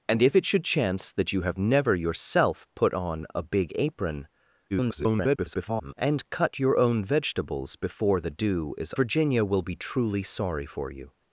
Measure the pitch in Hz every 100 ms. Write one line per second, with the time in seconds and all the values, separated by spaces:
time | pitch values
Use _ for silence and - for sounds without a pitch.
0 | - 113 127 190 - 196 - 160 107 95
1 | - - 92 95 87 92 104 139 135 92
2 | 82 - - 175 123 - - - 113 90
3 | 90 80 80 - 82 101 87 - 147 -
4 | 87 73 71 _ _ _ _ 95 123 -
5 | 113 110 92 143 90 95 101 110 69 -
6 | 139 147 - - 175 - 131 - 123 117
7 | 98 147 147 - 82 71 67 - 92 -
8 | 104 92 80 76 107 90 76 - 78 -
9 | 123 156 151 120 101 98 90 85 - 131
10 | 113 101 95 - 95 76 71 - 69 69
11 | 65 _ _